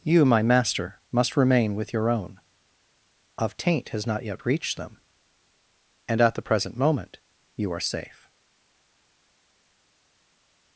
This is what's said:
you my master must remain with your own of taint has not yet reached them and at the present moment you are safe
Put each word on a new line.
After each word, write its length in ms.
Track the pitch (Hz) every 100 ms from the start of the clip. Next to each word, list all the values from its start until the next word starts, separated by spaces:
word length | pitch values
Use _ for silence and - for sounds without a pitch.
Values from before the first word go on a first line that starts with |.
you 220 | 156 165
my 160 | 135 113
master 580 | 113 123 117 - 92 - _
must 260 | 120 127 -
remain 380 | 131 127 110
with 180 | 104 104
your 160 | 113 110
own 300 | 117 87 95 _ _ _ _ _ _ _ _ _ -
of 180 | 110
taint 340 | - - 165 -
has 180 | 107 120
not 180 | 107
yet 200 | 110 92 127
reached 300 | 151 - -
them 220 | 87 113 _ _ _ _ _ _ _ _ _ _ -
and 120 | 113
at 140 | 117
the 80 | 117
present 340 | - 107 95
moment 440 | 117 143 151 - - _ _ _
you 160 | - 101
are 80 | 85
safe 480 | - 85 - - _ _ _ _ _ _ _ _ _ _ _ _ _ _ _ _ _ _ _ _ _ _ _ _ _